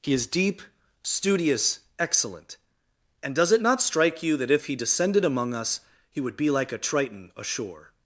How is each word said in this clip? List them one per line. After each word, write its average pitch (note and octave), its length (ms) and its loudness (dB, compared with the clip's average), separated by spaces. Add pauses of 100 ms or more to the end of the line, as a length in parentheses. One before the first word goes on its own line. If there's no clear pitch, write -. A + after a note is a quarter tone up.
He C#3+ 120 0
is B2 140 0
deep, F#3+ 340 0 (420)
studious, E3+ 760 2 (200)
excellent; C3+ 580 -2 (640)
and C#3 140 -8
does E3+ 160 4
it A3+ 100 4
not A#3 200 2
strike D#3+ 420 2
you D#3 140 2
that B2+ 140 0
if C#3+ 140 4
he C#3 100 -4
descended F3+ 480 2
among B2 300 -2
us A#2 280 -6 (300)
he - 80 -6
would B2 160 -4
be D3+ 140 0
like C3+ 220 0
a A2+ 60 -6
Triton G#2 600 -4
ashore?" F2+ 540 -8 (140)